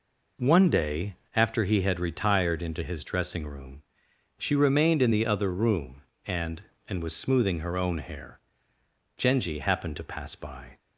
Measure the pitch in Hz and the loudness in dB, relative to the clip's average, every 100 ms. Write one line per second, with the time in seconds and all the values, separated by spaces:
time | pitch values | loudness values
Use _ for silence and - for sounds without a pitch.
0 | _ _ _ - 123 175 190 95 76 76 | _ _ _ -2 6 6 6 4 0 -2
1 | 101 - _ 113 113 - 95 104 95 90 | -4 -8 _ 2 2 2 2 2 2 0
2 | 87 78 107 101 87 80 85 80 82 82 | -2 0 0 2 2 0 -2 -4 -4 -6
3 | - 90 87 87 76 71 67 69 _ _ | -4 -4 -2 -4 -6 -10 -12 -16 _ _
4 | _ _ _ _ - 143 143 143 160 160 | _ _ _ _ -2 2 4 4 4 4
5 | 120 107 110 101 98 90 117 92 67 67 | 4 2 2 0 0 0 2 2 -2 -14
6 | _ _ - 87 82 80 - _ - 92 | _ _ -6 -4 -2 -6 -12 _ -6 -4
7 | 82 - - 131 98 85 85 92 92 82 | -4 -4 0 2 2 0 -2 -2 0 -2
8 | 67 71 69 - _ _ _ _ _ _ | -6 -12 -14 -20 _ _ _ _ _ _
9 | _ - 127 135 87 73 95 92 85 76 | _ -2 0 0 -2 -4 0 0 -2 -8
10 | - - 76 - 73 67 - - _ | -8 -10 -10 -10 -12 -12 -16 -20 _